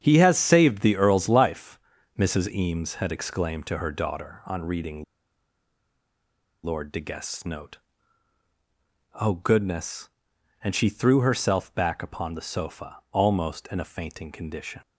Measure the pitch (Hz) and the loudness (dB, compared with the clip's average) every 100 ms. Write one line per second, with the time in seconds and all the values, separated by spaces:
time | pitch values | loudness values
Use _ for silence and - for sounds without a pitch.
0 | - 156 180 170 - 170 160 104 110 95 | 6 8 6 4 4 6 6 4 2 4
1 | 101 98 98 120 113 80 - - _ _ | 4 4 4 4 4 -2 -16 -20 _ _
2 | _ - 95 98 85 98 90 82 82 - | _ -2 0 0 -2 -2 -2 -2 -6 -6
3 | 90 82 - - 82 80 - 82 80 76 | -6 -6 -8 -4 -4 -4 -6 -6 -6 -4
4 | 78 76 76 - - 92 82 85 80 76 | -6 -6 -12 -16 -10 -8 -4 -6 -6 -12
5 | 78 _ _ _ _ _ _ _ _ _ | -16 _ _ _ _ _ _ _ _ _
6 | _ _ _ _ _ _ 85 80 76 82 | _ _ _ _ _ _ -6 -6 -6 -10
7 | 76 73 - - 85 78 73 - _ _ | -10 -12 -12 -10 -10 -10 -12 -20 _ _
8 | _ _ _ _ _ _ _ _ _ _ | _ _ _ _ _ _ _ _ _ _
9 | _ - 110 90 - 110 98 85 - - | _ -4 -2 -2 2 2 2 -6 -8 -14
10 | - _ _ _ _ _ 101 - 107 - | -18 _ _ _ _ _ -6 0 -2 2
11 | 127 135 127 117 - 95 - - 85 80 | 4 4 2 0 0 0 -2 -4 -2 -4
12 | - - 82 80 - - 80 - - - | -12 -8 -8 -8 -8 -8 -8 -10 -16 -18
13 | _ 98 104 98 80 - - 92 - - | _ 2 2 2 -2 -6 -8 -8 -8 -10
14 | 80 - 78 - 80 78 - - _ | -10 -12 -16 -12 -10 -10 -12 -18 _